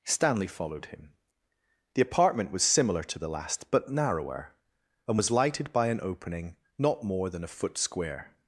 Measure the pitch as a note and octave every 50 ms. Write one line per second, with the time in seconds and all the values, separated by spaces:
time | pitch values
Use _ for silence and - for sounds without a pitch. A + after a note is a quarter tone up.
0 | _ - - - D#3+ D3+ B2+ G#2 F#2+ F#2 - - F2 D#2 D#2 D2+ - - - -
1 | D2+ D2 _ _ _ _ _ _ _ _ _ _ _ _ _ _ _ _ _ C3
2 | B2 - - - F3 F#3 - A#2 G2 - - F#2 - - - D#3 C3 G#2+ F2+ E2
3 | D#2+ - - D2+ D#2+ D#2+ D#2+ D2+ - - - - - _ - C3 - - C3+ D3
4 | D3+ C3+ F2+ D#2+ C#2 C2+ B1+ - - - _ _ _ _ _ _ _ _ _ _
5 | _ - A2 A2 G2+ G#2+ A#2 A#2+ C3 D3+ C#3+ - D3 - - A#2+ A#2 A#2 A#2 A2
6 | - F#2+ F#2 - - E2+ E2+ E2+ E2+ F2 F2 _ _ _ _ - C3+ D3+ C#3+ -
7 | A2+ G2+ F#2+ F#2 F#2 F#2 F2 E2+ E2+ D#2+ - - - F2+ - - - - - F2+
8 | E2+ D#2 C#2+ C#2 - - _ _ _